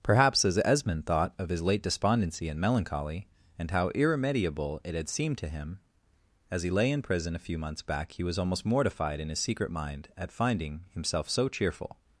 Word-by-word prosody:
Perhaps, 135 +4 +7
as 95 -3 +3
Esmond 110 - +3
thought 80 -2 +2
of 95 -3 -5
his 85 -2 -1
late 95 +4 +2
despondency 95 -3 +1
and 75 -1 -5
melancholy, 90 -5 -1 0.3
and 85 0 -5
how 90 -1 +2
irremediable 125 - +1
it 90 -1 -7
had 80 -2 -4
seemed 150 -3 -1
to 85 - -6
him, 75 +4 -9 0.7
as 90 -1 -2
he 90 - -1
lay 105 +8 +3
in 145 -1 0
prison 85 -7 -2
a 85 - -5
few 85 - -6
months 75 0 -6
back, 75 0 -4
he - - -6
was 90 -1 -2
almost 90 0 -1
mortified 80 - +1
in 75 - -6
his 80 - -2
secret - - -1
mind 75 -3 -7
at - - -7
finding 85 -11 -1
himself 85 -4 -2
so - - +3
cheerful. - - -3
85 Hz, 195 wpm, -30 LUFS, 80-105 Hz, 0.7 s, Perhaps